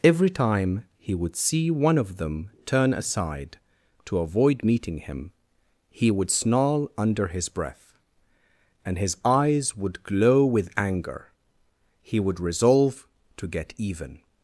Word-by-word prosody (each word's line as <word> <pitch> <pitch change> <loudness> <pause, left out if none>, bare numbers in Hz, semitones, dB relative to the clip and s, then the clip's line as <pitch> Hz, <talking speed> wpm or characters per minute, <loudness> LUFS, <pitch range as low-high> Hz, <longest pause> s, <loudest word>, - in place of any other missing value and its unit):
Every 170 +4 +6
time 105 - 0
he 100 - -6
would 85 -2 -4
see 160 - +1
one 155 0 +3
of 95 -8 -5
them 80 +3 -7 0.2
turn 130 0 +3
aside 80 - -4 0.5
to - - -3
avoid 115 - +2
meeting 110 -8 0
him, - - -11 0.6
he 115 - +2
would 95 -3 +1
snarl 140 +7 +2
under 105 -1 0
his 90 -1 -4
breath, - - -9 0.8
and 90 - -5
his 95 -3 -1
eyes 140 -1 +3
would 95 -2 -6
glow 120 +7 +4
with 110 -9 +1
anger; 95 -4 -3 0.7
he 110 - -3
would 95 -3 -2
resolve 125 +11 +3 0.3
to - - -9
get - - -7
even. 95 -7 -8
105 Hz, 135 wpm, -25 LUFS, 90-135 Hz, 0.8 s, Every